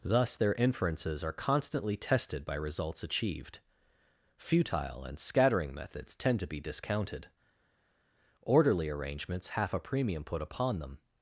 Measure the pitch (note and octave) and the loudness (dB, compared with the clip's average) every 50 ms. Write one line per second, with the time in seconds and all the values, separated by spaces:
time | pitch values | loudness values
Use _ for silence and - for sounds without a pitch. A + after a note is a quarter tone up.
0 | - F#2 G#2 B2 B2+ - - - A2 G#2 - - A#2+ C3 B2 - - F2 D#2+ D#2 | 2 4 4 4 4 2 2 2 2 2 4 4 4 2 4 2 0 0 0 0
1 | - E2 D#2 D2 E2 D#2+ - - - - C#3 D3 C#3+ - - D3+ - G#2 G2+ - | -2 -4 -4 -2 -2 -4 -4 -2 0 0 0 2 0 -2 -4 -2 -2 -2 -4 -4
2 | - - C#3 B2+ - - - C#2+ C#2+ - D2 D2 D#2 D2+ D#2+ - E2 D#2+ D#2+ - | 2 2 2 2 2 0 -2 -6 -4 -4 -4 -2 -2 -2 -2 -2 -4 -4 -4 -6
3 | - D#2+ - - A#2 G2+ E2 - - - - - _ _ _ _ _ _ _ _ | -6 -4 -2 -2 -2 -2 -4 -4 -10 -12 -16 -20 _ _ _ _ _ _ _ _
4 | _ _ _ _ _ _ _ _ - - E3 E3+ E3 - - D#2 C#2 C2+ - B1+ | _ _ _ _ _ _ _ _ 0 2 4 4 4 2 0 -2 -2 -4 -6 -8
5 | C2 C2 C#2 - - - - C3 C3 C3+ A#2 F#2 D#2 C#2 C2+ C#2+ D2 - - - | -8 -8 -4 -2 -2 2 4 6 6 6 6 2 0 -2 -6 -8 -10 -8 -8 -10
6 | - - - - - C3 B2 G#2+ F#2+ D2+ D2+ D2+ - D#2 D2+ - - - G#2 G#2+ | -6 -6 -6 0 2 2 2 2 0 -2 -4 -6 -4 -4 -4 -4 -2 -2 -2 -2
7 | G2+ - - - - - _ _ _ _ _ _ _ _ _ _ _ _ _ _ | 0 -4 -6 -8 -10 -14 _ _ _ _ _ _ _ _ _ _ _ _ _ _
8 | _ _ _ _ _ _ _ _ _ - B2 D3+ - C#3 G#2 F2 D#2+ D2+ D2 C#2+ | _ _ _ _ _ _ _ _ _ 4 6 6 6 6 4 2 0 -2 -2 -4
9 | C#2 C#2 D2 D2 - - F2+ F2+ - - - A2 G#2+ - - F2+ - - - C3+ | -4 -4 -4 -6 -4 -4 -4 -4 -4 -4 -2 -2 -2 0 -2 -4 -2 -2 -2 0
10 | C3+ G#2+ F2 D#2 D#2 - F#2 D#2+ C#2+ - - - B2+ C3 A2 E2+ C#2+ C2+ C#2 - | 0 0 -2 -4 -4 -4 -4 -4 -4 -6 -2 -2 0 0 0 -2 -6 -8 -12 -16
11 | _ _ _ _ | _ _ _ _